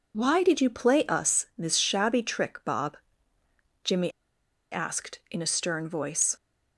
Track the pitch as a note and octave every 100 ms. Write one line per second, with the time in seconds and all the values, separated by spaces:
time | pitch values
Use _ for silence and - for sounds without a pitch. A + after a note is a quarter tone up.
0 | _ G#3+ B3 E4+ F#4 D4 C4 - A#3+ C#4+
1 | - D#3+ E3 - - - E3 - - G3
2 | G#3+ A#3+ A3+ - F3 - - A#2 D3 -
3 | _ _ _ _ _ _ _ _ - F#3
4 | F3 - _ _ _ _ _ F3 D#3+ -
5 | - - _ F3+ D#3+ - F3+ D#3+ D#3+ E3
6 | C#3+ D#3 - - _ _ _